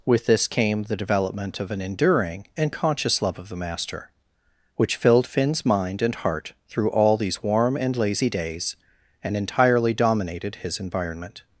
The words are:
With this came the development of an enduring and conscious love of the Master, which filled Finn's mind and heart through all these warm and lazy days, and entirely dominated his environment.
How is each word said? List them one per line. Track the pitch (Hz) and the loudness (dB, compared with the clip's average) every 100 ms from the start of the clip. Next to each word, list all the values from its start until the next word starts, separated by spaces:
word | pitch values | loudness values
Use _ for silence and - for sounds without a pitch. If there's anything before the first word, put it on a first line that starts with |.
With | - 117 | 4 2
this | - 113 - | 4 2 2
came | - 107 107 | 0 0 0
the | 107 101 | -4 -6
development | 101 101 95 101 98 - | 0 0 0 -4 -8 -6
of | 98 | -6
an | 98 | -6
enduring | 95 95 165 156 85 98 - - | -6 0 2 2 0 -6 -12 -4
and | 151 | -4
conscious | - 160 143 - - | 0 -2 -2 0 0
love | 101 87 | 0 -4
of | 92 | -10
the | |
Master, | 90 87 85 - 82 - _ _ _ _ _ _ | -8 -6 -6 -6 -8 -14 _ _ _ _ _ _
which | - 113 | -2 0
filled | - 127 120 123 | 4 6 6 4
Finn's | - 135 156 | 0 0 0
mind | 123 101 92 98 | 2 0 0 -2
and | 117 | -4
heart | 120 95 78 - _ _ | -2 -2 -4 -8 _ _
through | - 107 | -2 0
all | 110 107 110 | 4 4 4
these | 101 - | 0 -2
warm | 104 110 120 135 | 0 2 2 0
and | 131 | -2
lazy | 123 104 101 123 | 0 0 0 0
days, | 101 82 82 - - _ _ _ _ | -2 -4 -6 -8 -8 _ _ _ _
and | 95 101 | -4 -4
entirely | 98 - 127 123 117 | -2 4 4 6 2
dominated | 113 117 110 90 87 101 | 2 2 2 -2 -4 -8
his | - 90 - | -6 -4 -4
environment. | 95 95 87 82 87 - _ _ | -2 -2 -4 -6 -12 -14 _ _